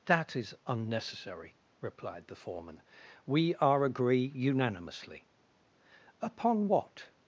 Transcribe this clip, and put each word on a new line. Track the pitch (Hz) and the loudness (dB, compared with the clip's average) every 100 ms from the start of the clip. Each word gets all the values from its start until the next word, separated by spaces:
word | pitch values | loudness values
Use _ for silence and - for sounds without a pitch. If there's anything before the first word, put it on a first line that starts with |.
"That | - 170 160 | 4 2 2
is | 131 107 - | -6 -6 -10
unnecessary," | - 117 110 113 - - 101 87 82 _ _ _ | -4 -2 -2 -4 -4 -12 -12 -12 -14 _ _ _
replied | 113 - 101 87 - | -10 -8 -10 -10 -14
the | |
foreman. | - - 87 82 80 _ - - - | -12 -10 -10 -10 -16 _ -20 -20 -16
"We | - 147 165 | 0 2 2
are | 170 143 139 | 4 4 4
agree | 139 123 123 127 131 | 2 2 4 4 2
unanimously." | 143 131 131 139 92 87 - - 76 _ _ _ _ _ _ _ - - _ | 0 2 2 2 -2 -10 -12 -16 -18 _ _ _ _ _ _ _ -20 -20 _
"Upon | 233 - 226 220 202 | -10 0 2 2 2
what?" | 190 - - - _ | 2 0 -18 -20 _